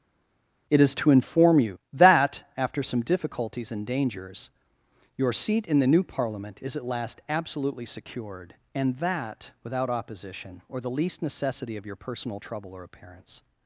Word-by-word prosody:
It 145 -1 +6
is 140 -1 +6
to 155 - +4
inform 165 +5 +6
you, 105 -8 0
that, 140 -3 +7
after 135 +2 -2
some 125 -1 -1
difficulties 120 - -4
and 105 -2 -7
dangers, 115 -8 -4 0.7
your 130 -2 0
seat 215 - +1
in 150 -3 +3
the 135 - +3
new 165 +7 +5
parliament 105 - -6
is 135 +3 -6
at 135 - -7
last 120 -2 -5
absolutely 140 -5 -4
secured, 95 -9 -11 0.2
and 130 -1 -1
that 170 -10 -5
without 130 +2 -4
opposition, 100 -6 -8
or 130 - -7
the 125 0 -6
least 160 +7 -2
necessity 135 -5 -4
of 105 0 -11
your 100 -2 -10
personal 115 -3 -8
trouble 100 -2 -11
or 90 -1 -13
appearance. 85 - -18
125 Hz, 160 wpm, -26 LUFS, 110-145 Hz, 0.7 s, that